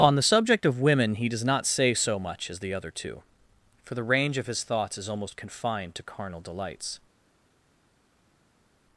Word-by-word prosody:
On 145 Hz, -1 st, +8 dB
the 140 Hz, -, +3 dB
subject 220 Hz, -, +6 dB
of 135 Hz, -5 st, +3 dB
women 130 Hz, -7 st, +4 dB
he 120 Hz, +1 st, -1 dB
does 115 Hz, -1 st, -4 dB
not 135 Hz, -1 st, +2 dB
say 130 Hz, -3 st, +5 dB
so 105 Hz, -2 st, +1 dB
much 90 Hz, 0 st, -7 dB
as 85 Hz, -, -10 dB
the 95 Hz, -1 st, -6 dB
other 95 Hz, -4 st, -6 dB
two, -, -, -10 dB, 0.6 s
for 130 Hz, -, -11 dB
the 120 Hz, -, -4 dB
range 135 Hz, +3 st, +3 dB
of 125 Hz, -, -4 dB
his 120 Hz, -3 st, -2 dB
thoughts 110 Hz, -4 st, -2 dB
is 100 Hz, +1 st, -8 dB
almost 105 Hz, -2 st, -7 dB
confined 105 Hz, -4 st, -6 dB
to -, -, -10 dB
carnal 95 Hz, -4 st, -11 dB
delights. 90 Hz, +3 st, -8 dB
115 Hz, 180 wpm, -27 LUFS, 100-135 Hz, 0.6 s, On